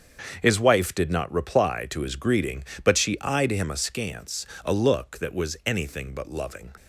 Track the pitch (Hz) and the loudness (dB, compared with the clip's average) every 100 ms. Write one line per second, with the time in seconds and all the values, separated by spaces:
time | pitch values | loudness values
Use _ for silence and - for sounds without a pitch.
0 | - - - - 117 104 123 107 95 - | -20 -16 -14 2 4 6 6 6 4 0
1 | 80 85 71 85 - 131 92 58 67 - | 0 0 0 -2 4 4 4 0 -6 -6
2 | 67 67 117 120 69 65 - - - 101 | -6 -2 2 2 0 -6 -12 2 4 4
3 | - 98 - 139 135 101 85 71 - - | 0 -2 0 0 2 0 -2 -4 -6 -4
4 | 104 58 - - - - - 101 127 80 | -8 -8 -10 -10 -10 -8 -2 2 4 2
5 | - - 78 - 78 78 - 110 71 73 | -4 -8 -6 -4 -4 -4 -2 -2 -4 -8
6 | 67 67 - 78 65 - 58 - | -8 -10 -8 -6 -8 -10 -18 -20